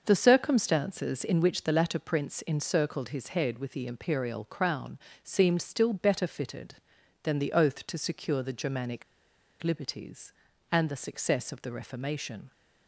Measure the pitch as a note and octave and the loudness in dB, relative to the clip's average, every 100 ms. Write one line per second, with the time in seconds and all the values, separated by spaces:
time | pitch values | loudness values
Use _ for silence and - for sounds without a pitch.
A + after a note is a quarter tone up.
0 | - G3 B3+ B3+ - B3+ - D#3 C#3 - | 4 6 8 8 6 2 4 0 0 -4
1 | - C3 - E3+ F3 - - D#3 E3 D#3 | -4 -4 0 4 2 2 0 2 2 -2
2 | - D#3 C#3+ - - D3+ - E3 D3 D3 | -2 -2 -2 -8 -2 -2 0 0 0 -2
3 | A#2+ C3+ - F3+ C3+ A#2 C3+ C#3 B2 B2 | -6 -8 -4 -2 -2 -2 -8 -6 -8 -6
4 | - C#3+ B2 A2+ G#2 - F3+ C#3 B2 B2+ | -2 -2 -2 -6 -10 -2 0 0 -6 -14
5 | - - - - F3+ F3 - - A3+ G3+ | -18 -20 -6 4 4 4 -2 2 2 4
6 | G3+ F#3+ F3 - C#3 - - - _ _ | 2 2 -2 -4 -6 -8 -14 -18 _ _
7 | _ _ - D3 C#3+ E3 D3+ - - D#3+ | _ _ -2 0 2 4 4 2 -10 -6
8 | - - - C#3 B2+ B2 C#3 C3+ B2 B2 | -6 -6 -2 -2 -2 -4 -4 -4 -4 -8
9 | - _ _ _ _ _ E3 D#3+ C3+ G#2+ | -12 _ _ _ _ _ -2 -2 -6 -10
10 | - - - _ _ _ _ E3+ D#3+ C#3 | -12 -14 -20 _ _ _ _ 2 2 -4
11 | - - - C3 - - B2+ A#2+ - B2 | -8 -6 0 0 -2 -10 -8 -10 -8 -8
12 | C#3 D3+ - G#2 C3 _ _ _ | -6 -6 -8 -10 -14 _ _ _